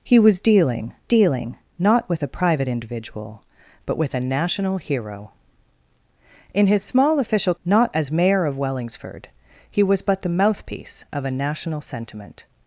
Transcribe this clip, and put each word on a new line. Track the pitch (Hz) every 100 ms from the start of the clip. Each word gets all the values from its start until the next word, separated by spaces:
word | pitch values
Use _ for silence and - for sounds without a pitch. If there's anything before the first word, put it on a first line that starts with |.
He | - 240
was | 214 185
dealing | 226 208 143 117 117 -
dealing, | _ 233 190 127 113 117 _ -
not | 190 233 -
with | 170
a | 143
private | - 180 151 131
individual, | 120 113 117 110 107 107 110 _ _ _ _ -
but | -
with | 156
a | 127
national | 127 135 175 - 190 190
hero. | - 131 104 101 104 _ _ _ _ _ _ _ _ _ _ - _
In | 202 202
his | 202
small | - 254 285 311
official | 233 214 - 175
not | 175 208 240
as | 160 139
Mayor | 156 185 196 160
of | 135
Wellingsford, | 135 135 117 - 104 90 - _ _ - _
he | -
was | 190 196
but | - 196
the | 175
mouthpiece | 175 208 208 - 104 - - -
of | 143
a | 135
national | 131 143 151 165 151
sentiment. | - 120 117 107 98 - - _